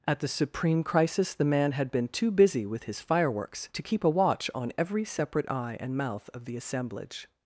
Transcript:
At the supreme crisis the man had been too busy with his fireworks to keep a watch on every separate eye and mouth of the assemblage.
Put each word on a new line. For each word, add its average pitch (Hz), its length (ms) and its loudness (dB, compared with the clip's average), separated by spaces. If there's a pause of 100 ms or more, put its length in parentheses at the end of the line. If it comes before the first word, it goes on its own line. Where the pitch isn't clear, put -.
At 147 120 0
the 147 80 -2
supreme 160 560 0
crisis 165 520 2
the 147 100 2
man 143 280 4
had 131 180 -2
been 120 160 0
too 233 240 -2
busy 185 340 6
with 107 180 -6
his - 180 -8
fireworks 147 720 0
to - 120 -10
keep - 200 -2
a 170 60 6
watch 170 460 2
on 120 220 -4
every 202 280 -2
separate - 440 -2
eye 120 300 -4
and 131 180 -4
mouth 123 360 -4
of 120 120 -12
the 120 120 -6
assemblage. 117 680 -6 (180)